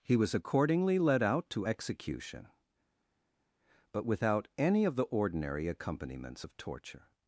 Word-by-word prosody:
He 125 - +4
was 110 -2 +2
accordingly 165 +7 +3
led 145 -8 +4
out 100 -2 +1
to - - -3
execution, - - -6 1.5
but 105 - -3
without 110 -2 0
any 195 +10 +4
of 180 -10 +1
the 130 - +1
ordinary 80 - -2
accompaniments 65 -6 -8
of - - -15
torture. - - -12
110 Hz, 130 wpm, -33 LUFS, -, 1.5 s, He